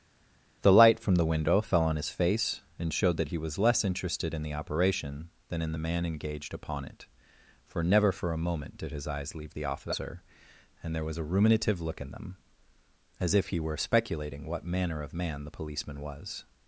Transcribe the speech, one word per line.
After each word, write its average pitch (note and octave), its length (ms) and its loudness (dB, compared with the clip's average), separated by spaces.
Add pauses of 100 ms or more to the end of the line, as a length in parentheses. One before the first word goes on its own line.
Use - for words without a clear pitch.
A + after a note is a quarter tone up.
(640)
The G2 100 10
light A2+ 260 10
from F#2+ 160 2
the F2 100 6
window D#2+ 380 2
fell E2+ 200 2
on D#2+ 140 2
his - 140 -6
face - 500 0 (180)
and E2 140 -4
showed F2 240 2
that D#2+ 120 0
he E2 100 -4
was D#2 180 -4
less A2+ 260 2
interested F2 520 -2
in D2+ 80 -4
the D2+ 100 -4
operation D2+ 760 -2 (180)
than E2 140 -2
in D#2+ 100 -2
the D#2+ 60 -2
man E2+ 280 -2
engaged D2+ 480 -6
upon D2 300 -6
it, - 240 -14 (580)
for - 160 -4
never G2 300 6
for F2 220 -2
a D#2+ 100 -2
moment D#2+ 340 -4
did D#2 140 -6
his D2 160 -6
eyes D2 280 -6
leave D2+ 180 -10
the D2+ 100 -6
officer, C#2+ 580 -6 (640)
and D#2+ 100 -4
there D#2+ 120 -2
was D#2 120 -4
a E2 60 -2
ruminative G2+ 560 4
look E2 220 -4
in C#2+ 100 -8
them, - 260 -10 (840)
as F2+ 140 0
if G2 140 4
he F2 120 0
were D#2 160 -2
speculating D2+ 680 -2
what D#2+ 180 -6
manner F2 360 -2
of D2 120 -8
man D#2+ 320 -4
the D2 120 -12
policeman D2 440 -8
was. D2 440 -10 (220)